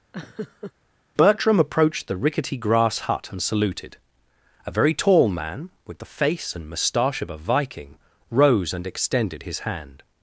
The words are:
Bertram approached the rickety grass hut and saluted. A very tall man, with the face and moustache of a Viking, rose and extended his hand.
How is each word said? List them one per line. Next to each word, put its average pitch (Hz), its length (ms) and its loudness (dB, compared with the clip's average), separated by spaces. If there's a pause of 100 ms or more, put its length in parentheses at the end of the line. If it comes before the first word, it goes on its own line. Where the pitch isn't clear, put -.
(1200)
Bertram 208 400 6
approached 156 500 2
the 95 80 -2
rickety 135 420 -2
grass 113 400 2
hut - 320 -4
and 95 100 -6
saluted. 104 560 -2 (680)
A 90 40 -4
very 120 220 2
tall 165 360 4
man, 87 420 -6 (160)
with 85 120 -12
the - 120 -14
face - 460 -4
and 80 120 -10
moustache 127 540 -2
of 80 80 -8
a 78 60 -8
Viking, 80 640 -4 (320)
rose 117 440 4
and 90 120 -6
extended 95 580 -4
his 85 160 -8
hand. 76 420 -8 (200)